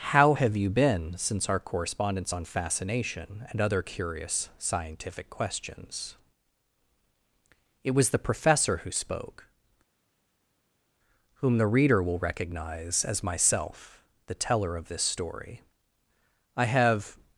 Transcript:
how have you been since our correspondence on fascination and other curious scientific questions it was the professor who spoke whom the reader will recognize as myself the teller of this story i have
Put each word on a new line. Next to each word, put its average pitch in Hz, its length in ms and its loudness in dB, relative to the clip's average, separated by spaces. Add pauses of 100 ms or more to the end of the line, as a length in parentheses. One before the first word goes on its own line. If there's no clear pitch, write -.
how 147 320 6
have 131 260 2
you 101 140 2
been 95 460 2
since - 320 -2
our 98 100 0
correspondence 95 760 -2
on 87 140 -4
fascination 98 1040 -4
and 104 100 -4
other 104 220 2
curious - 720 -6
scientific - 760 -6
questions - 840 -8 (1700)
it 131 100 -2
was 135 180 4
the - 180 0
professor 123 560 2
who 92 80 -8
spoke - 560 -8 (1900)
whom 120 240 4
the 110 80 4
reader 120 360 6
will 87 140 0
recognize 85 880 -4
as 107 180 -4
myself - 800 -2 (220)
the - 80 -8
teller 98 420 0
of 82 140 -8
this 85 140 -4
story - 580 -6 (960)
i 123 100 2
have 117 500 4 (220)